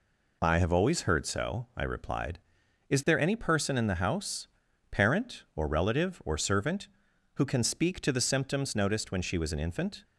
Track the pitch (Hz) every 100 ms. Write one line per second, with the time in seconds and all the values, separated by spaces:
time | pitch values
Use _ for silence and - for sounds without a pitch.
0 | _ _ _ _ 85 82 87 87 113 170
1 | - 78 - - 60 107 123 - 69 60
2 | - 58 58 85 _ _ _ _ _ 143
3 | 151 160 160 226 - 160 - 131 110 87
4 | 95 175 - - - _ _ _ _ -
5 | 101 170 254 - - - 76 76 95 123
6 | 185 170 - 78 - 101 143 196 - _
7 | _ _ _ - 147 127 - - 170 -
8 | - 127 - 135 131 139 135 104 98 107
9 | - 95 - 87 78 76 82 85 190 -
10 | _